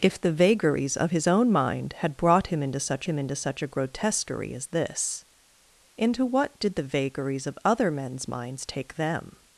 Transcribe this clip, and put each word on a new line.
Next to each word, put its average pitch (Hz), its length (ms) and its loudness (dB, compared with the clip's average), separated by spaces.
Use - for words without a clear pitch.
If - 180 2
the 175 120 2
vagaries 156 640 4
of 160 140 2
his 165 180 2
own 220 240 4
mind 131 460 0
had 165 180 -2
brought 175 320 4
him 156 140 0
into 135 180 -2
such - 280 -4
him 156 140 -2
into 139 180 -2
such - 280 -4
a 151 40 -2
grotesquerie 135 880 -4
as 123 140 -10
this, - 560 -4
into 240 260 2
what 254 360 0
did 202 160 0
the 165 60 -2
vagaries 135 640 -2
of 139 180 -8
other 214 260 2
men's 135 380 -6
minds 127 360 -8
take - 300 -8
them? 160 420 -4